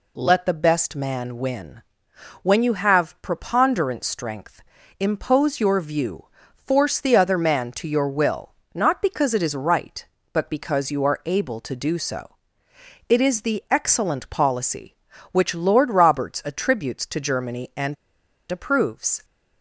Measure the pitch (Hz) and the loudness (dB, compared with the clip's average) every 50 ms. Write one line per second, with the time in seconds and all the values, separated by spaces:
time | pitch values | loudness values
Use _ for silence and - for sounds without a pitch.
0 | _ _ _ - 123 147 180 180 - 185 170 156 160 165 165 170 - - - 147 | _ _ _ -4 2 2 2 4 2 -2 -2 2 2 2 2 2 0 -4 -4 -6
1 | 135 135 135 127 123 123 120 120 131 131 123 104 90 73 - 113 _ _ _ _ | -4 -4 -4 -4 -6 -6 -6 -4 -4 -4 -4 -6 -10 -14 -16 -18 _ _ _ _
2 | _ _ _ - - - - - _ 185 196 220 240 247 220 180 196 208 196 180 | _ _ _ -20 -20 -20 -20 -4 _ 2 2 4 4 0 0 0 2 4 4 4
3 | 165 - - _ - - 170 - - - - 247 262 269 254 196 151 127 123 - | 2 0 -10 _ -6 -6 -6 -6 -4 -2 2 2 4 4 2 0 0 -2 -2 -6
4 | - - - - 127 113 110 104 - - _ - - _ _ _ - - _ _ | -6 -10 -8 -6 -8 -8 -8 -8 -12 -18 _ -20 -20 _ _ _ -20 -20 _ _
5 | 196 202 214 196 - - 254 269 294 302 - - 226 196 196 196 165 147 151 147 | -2 -2 -2 -4 0 2 2 4 4 2 0 0 0 2 2 0 -2 -2 -4 -2
6 | 131 107 85 - - _ _ _ - _ _ _ _ - 269 277 285 277 - - | -2 -2 -6 -10 -14 _ _ _ -20 _ _ _ _ 0 2 2 2 2 -2 -4
7 | - 262 247 202 185 180 190 175 165 160 151 131 123 120 - - - 156 147 147 | 2 4 6 6 6 4 2 2 2 2 2 2 0 -4 -8 -8 -6 -2 0 0
8 | 143 139 139 147 151 131 92 60 50 _ _ _ _ _ _ 170 196 269 370 - | 0 0 0 0 0 0 0 -2 -10 _ _ _ _ _ _ 0 0 0 0 0
9 | - 370 _ - 294 247 226 208 170 151 139 135 131 160 175 143 - - _ - | -2 -4 _ 0 0 0 2 0 0 0 -2 -2 0 0 0 0 0 -8 _ -18
10 | - _ _ _ _ _ _ 170 202 _ 151 147 - - 151 139 139 - 147 143 | -20 _ _ _ _ _ _ -4 -2 _ -8 -8 -4 -2 -2 -2 -2 -2 -4 0
11 | 135 139 147 - _ 160 185 202 180 139 117 117 - - 135 123 139 151 170 165 | 0 0 0 -2 _ -2 -2 -2 -2 -4 -8 -10 -8 -10 -10 -4 -4 -4 -4 -4
12 | - - 107 - - - _ _ _ _ _ _ _ _ _ - - - - _ | -6 -8 -8 -10 -10 -14 _ _ _ _ _ _ _ _ _ -20 -20 -20 -20 _
13 | _ _ 233 233 262 277 247 214 - 233 220 202 _ _ 254 294 - - - - | _ _ 2 4 4 2 0 0 -4 -4 -4 -4 _ _ -2 -2 0 0 0 0
14 | 214 180 147 131 - _ - - 151 139 127 123 123 - - - 107 110 _ _ | 0 -2 -2 -4 -6 _ -2 0 0 0 0 -2 -6 -6 -8 -10 -12 -16 _ _
15 | _ _ - - - - - 185 180 - - 170 170 190 202 247 285 254 208 185 | _ _ -20 -20 -20 -2 0 0 0 0 -2 -2 0 4 4 4 4 4 4 6
16 | 175 160 139 135 113 82 - - - 147 - - - - 262 214 156 127 120 - | 6 6 6 2 -4 -6 -8 -10 -10 -8 -10 -4 0 0 0 0 -2 -6 -6 -6
17 | - _ - 156 135 147 135 127 127 123 120 123 127 - _ 143 139 139 147 _ | -10 _ -6 -6 -2 -2 -2 -2 -4 -6 -8 -8 -10 -10 _ -6 -6 -6 -6 _
18 | _ _ _ _ _ _ _ _ _ - 175 175 - - 277 269 190 120 110 _ | _ _ _ _ _ _ _ _ _ -10 -10 -10 -4 -2 0 0 0 0 -2 _
19 | - - - - - _ _ _ _ _ _ _ | -8 -8 -8 -8 -10 _ _ _ _ _ _ _